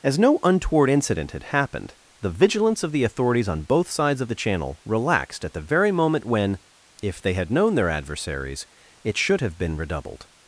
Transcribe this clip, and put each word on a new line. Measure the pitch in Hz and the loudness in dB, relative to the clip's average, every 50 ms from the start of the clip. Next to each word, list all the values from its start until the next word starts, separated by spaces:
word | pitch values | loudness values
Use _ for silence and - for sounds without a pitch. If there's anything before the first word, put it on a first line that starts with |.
| - | 0
As | 139 135 | 0 2
no | 165 220 269 302 - | 4 6 6 4 4
'untoward | - 180 185 180 - - 160 156 143 131 | 4 2 2 2 2 2 4 4 6 6
incident' | 139 143 139 - - 82 73 71 | 4 2 2 0 -2 -4 -4 -6
had | - 69 - | -8 -12 -8
happened, | - - 143 143 - - 62 50 - - _ _ _ _ _ | -2 -2 -2 -2 -2 -6 -12 -12 -12 -18 _ _ _ _ _
the | - 95 | -6 -6
vigilance | 85 95 151 - - - 214 220 220 - - | 2 4 4 4 4 2 2 0 0 0 -4
of | 160 | -2
the | 151 147 123 | 0 0 0
authorities | 107 - - 127 123 120 120 113 | 0 0 0 0 2 2 2 0
on | 104 82 78 76 | 0 -2 -4 0
both | - 131 165 175 - | 2 2 2 2 0
sides | - - 151 147 143 127 | -2 0 0 0 0 -2
of | 131 113 | -4 -6
the | 110 | -6
Channel | - - 113 98 85 73 67 71 - _ | -4 -2 -2 -2 -2 -2 -6 -8 -10 _
relaxed | - 110 113 120 160 170 87 67 - - - - | -2 -2 0 0 0 0 0 -2 -4 -10 -10 -10
at | 82 - | -8 -8
the | 82 | -8
very | 76 - 147 170 202 208 | -4 0 0 2 2 2
moment | 190 170 160 160 156 147 - | 2 2 2 2 2 0 0
when, | 113 117 107 101 98 98 95 _ _ _ _ _ _ _ - | 0 0 2 2 0 0 -4 _ _ _ _ _ _ _ -6
if | - 101 90 - | -6 -6 -6 -4
they | - 98 | -4 -2
had | 90 92 90 80 | -2 -2 -2 0
known | 117 160 208 226 208 | 0 2 2 2 2
their | 131 95 85 | 2 0 0
adversaries, | 78 76 69 71 76 - - 90 73 69 67 67 69 - - _ _ _ - - _ _ | 0 -2 -4 -6 -10 -8 -8 -8 -6 -6 -8 -8 -10 -12 -14 _ _ _ -20 -20 _ _
it | - 110 101 | -6 -4 -2
should | - - - 196 190 | -2 0 0 0 0
have | 139 98 78 - | 0 -4 -4 -4
been | 90 82 78 | -4 -4 -2
redoubled. | 76 80 73 85 73 - - - - - _ _ _ _ | -4 -6 -6 -6 -8 -8 -10 -16 -16 -20 _ _ _ _